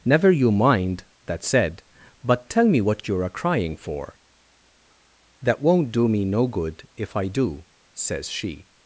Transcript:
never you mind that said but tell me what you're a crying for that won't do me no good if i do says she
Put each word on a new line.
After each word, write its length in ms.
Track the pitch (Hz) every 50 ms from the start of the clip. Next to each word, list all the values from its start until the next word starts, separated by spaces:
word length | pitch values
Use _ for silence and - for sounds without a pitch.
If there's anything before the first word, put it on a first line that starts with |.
| _
never 280 | 123 139 160 185 190
you 200 | 185 143 127 117
mind 520 | 104 101 113 135 131 98 92 92 92 90 - _ _ _ _
that 160 | - 85 85 -
said 400 | - - 127 101 80 85 - _ _ _ - - - _ _ -
but 260 | 120 123 120 - _
tell 160 | - 233 233
me 160 | 226 180 120
what 280 | 95 107 107 - -
you're 160 | - 101 90 90
a 60 | 90
crying 480 | - - - 175 175 127 90 80 76
for 420 | - - - 76 71 69 - - _ _ _ _ _ _ _ _ _ _ _ _ _ _ _ _ _ _ _ _ _ _ _ _ _
that 200 | 135 123 110 -
won't 300 | 139 160 180 180 156 120
do 160 | 113 120 117
me 180 | 113 110 104 98
no 220 | 98 98 113 127
good 400 | 123 117 98 82 80 80 - - _ _
if 180 | - 107 - -
i 100 | 107 95
do 380 | 95 95 135 131 98 73 69 - _ _ _ _ _ _
says 340 | - - - 92 71 - -
she 380 | - - - 95 76 73 - _ _ _ _